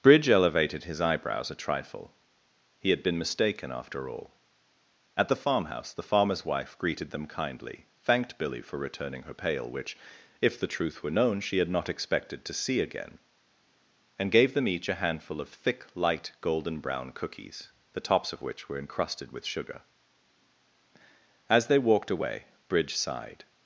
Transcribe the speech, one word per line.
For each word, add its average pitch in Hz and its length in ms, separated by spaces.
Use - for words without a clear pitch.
Bridge 147 280
elevated 82 560
his 80 140
eyebrows 69 520
a - 40
trifle. 67 560
He 98 100
had 85 140
been 87 160
mistaken, 101 520
after 65 380
all. - 220
At 190 120
the - 80
farmhouse 92 580
the - 80
farmer's 101 420
wife 69 360
greeted 80 320
them 76 160
kindly, 67 580
thanked 123 360
Billy 67 220
for - 180
returning 67 440
her 67 120
pail 69 340
which, 65 260
if 120 180
the 101 60
truth - 380
were 76 80
known, 104 280
she 98 200
had 87 100
not 87 180
expected - 580
to - 80
see 131 260
again - 400
and 98 140
gave 127 220
them 135 140
each 87 200
a 98 80
handful 82 460
of 69 80
thick, - 340
light, 85 360
golden 80 360
brown 65 340
cookies, - 580
the - 60
tops - 320
of - 80
which - 300
were 71 80
encrusted 71 540
with - 160
sugar. - 340
As 117 180
they 143 120
walked 113 320
away 67 340
Bridge 82 260
sighed. 58 500